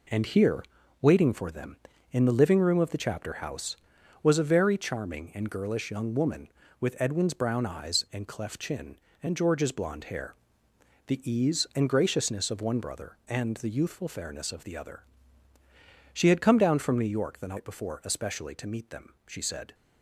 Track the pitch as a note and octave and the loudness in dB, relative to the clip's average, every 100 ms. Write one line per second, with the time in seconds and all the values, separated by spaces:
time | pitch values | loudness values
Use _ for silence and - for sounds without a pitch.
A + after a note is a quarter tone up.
0 | - A2 A2 G3+ F3 D2+ - _ _ _ | -2 -2 4 6 6 2 -10 _ _ _
1 | C#3 F#3 D3 G#2+ F2 D#2+ C2+ - - _ | 6 6 4 2 -6 -8 -14 -16 -20 _
2 | _ B2+ B2+ A#2+ D3+ F#3+ F3+ F3 E3 D#3 | _ 2 4 6 6 6 6 4 2 -2
3 | - E2 - - D#2 C#2+ - - _ _ | -4 -4 -8 -8 -8 -8 -10 -12 _ _
4 | _ - D#3 D3+ D3+ E3 G3 G3+ - A#2 | _ 0 4 4 4 4 4 0 -4 -6
5 | G2 D2+ E2 G#2 G#2 G2 G2 A2+ - G#2 | -6 -8 -8 -6 -6 -4 -4 -4 -6 -6
6 | A2+ A#2+ D#3 - C#2 _ - _ B2 - | -2 0 0 -2 -14 _ -20 _ -4 0
7 | C3 D#3 F3+ - A#2+ A#2+ A#2+ F2 D#2 F2 | -2 0 -2 0 -2 0 -2 -6 -2 -2
8 | - G2 G2+ - G#2+ - - B2+ C#2+ C#2 | -2 -10 -10 -8 -10 -10 -8 -8 -8 -18
9 | _ _ E3 F3 E3+ D#3 C#3+ - E2+ D2 | _ _ -6 0 2 2 0 -2 -6 -8
10 | - D2 C2 - _ _ _ _ _ _ | -8 -8 -8 -16 _ _ _ _ _ _
11 | - C3+ B2 A#2 C3 E3 - - C3+ C3+ | -6 -4 -2 0 0 0 -4 0 2 4
12 | F#3 D#3 - G2+ - G#2 A2 A#2+ C#2+ C2 | 4 2 -2 -4 -4 -4 -2 -2 -4 -10
13 | - - - A#2+ A#2 A2 A#2 A2+ E3+ - | -14 -18 -4 -2 -2 -4 -4 -2 -2 -4
14 | F3 - E2 D2 - D2+ G#2 E2 C#2+ - | -10 -8 -10 -8 -10 -10 -12 -12 -12 -16
15 | _ _ _ _ _ _ _ - - - | _ _ _ _ _ _ _ -20 -20 -20
16 | _ - F3 E3+ G#3+ A#3 F#3 D3 - A#2+ | _ 2 4 6 6 6 6 4 2 0
17 | A2 G#2+ E2 - F#2 G2 - - G2 D2+ | 0 -2 -4 -8 -10 -10 -12 -10 -8 -8
18 | G2 - G#2 - D2+ D#2 G#2 A2+ - D2+ | -6 -6 -4 -6 -10 -10 -8 -8 -10 -18
19 | - _ _ - - - - _ _ _ | -18 _ _ -10 -8 -8 -14 _ _ _